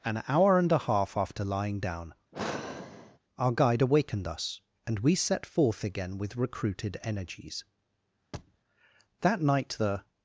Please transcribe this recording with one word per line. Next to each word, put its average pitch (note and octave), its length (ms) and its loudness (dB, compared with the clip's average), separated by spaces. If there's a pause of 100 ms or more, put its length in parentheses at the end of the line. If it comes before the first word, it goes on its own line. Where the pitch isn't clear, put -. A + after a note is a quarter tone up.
An A2 240 -4
hour F3+ 300 6
and F3 140 4
a D#3 80 4
half G2+ 360 0
after G2+ 300 -2
lying G2+ 340 -2
down, E2+ 360 -6 (1200)
our B2+ 140 2
guide A#2+ 280 4
awakened B2+ 480 2
us, - 320 -8 (260)
and A2+ 120 -2
we C3+ 160 2
set - 320 -2
forth B2 360 0
again F#2+ 360 -6
with G2+ 180 -6
recruited A2+ 680 -4
energies. F#2 640 -8 (1600)
That G3 200 2
night C#3 380 2
the G2+ 280 0 (180)